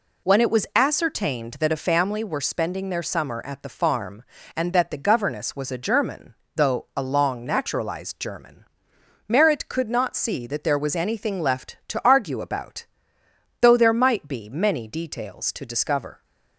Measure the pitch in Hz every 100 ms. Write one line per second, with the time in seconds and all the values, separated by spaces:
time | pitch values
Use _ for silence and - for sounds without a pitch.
0 | _ _ 180 214 233 220 - 220 277 -
1 | 320 - 175 123 113 120 156 156 - 165
2 | 190 214 214 151 - - 170 185 190 175
3 | - 170 147 117 - 139 135 - 165 127
4 | 98 101 - - - - 175 165 170 139
5 | 185 226 196 110 - - 135 127 147 254
6 | 202 107 - - _ - 139 127 - -
7 | 131 143 143 123 123 185 - 131 107 82
8 | 90 - 113 95 - - _ _ _ _
9 | _ _ - 240 311 294 - - 214 240
10 | 262 - - 156 120 151 160 147 147 165
11 | 180 220 214 190 147 127 - - - -
12 | 240 269 185 120 87 95 58 - - _
13 | _ _ _ _ _ _ 240 240 226 226
14 | 254 247 139 123 104 139 208 151 110 160
15 | 170 - 104 - - - 123 120 - 143
16 | 160 - _ _ _